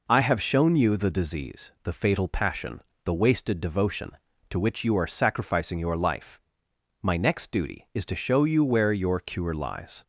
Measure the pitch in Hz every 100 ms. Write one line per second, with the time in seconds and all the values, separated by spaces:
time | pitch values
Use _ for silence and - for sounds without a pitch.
0 | - 123 123 113 - 135 165 165 113 104
1 | 98 87 80 78 65 - - _ - -
2 | 104 98 92 - 101 - - 57 _ _
3 | - 85 113 123 - 90 85 85 101 -
4 | - - _ _ _ 90 107 - 117 101
5 | 85 - 110 - 101 87 - 87 85 82
6 | 87 65 - - _ _ _ _ _ _
7 | 95 85 117 - - 104 76 - _ -
8 | - - - 131 151 156 143 117 107 104
9 | 92 90 - - 85 78 65 50 - -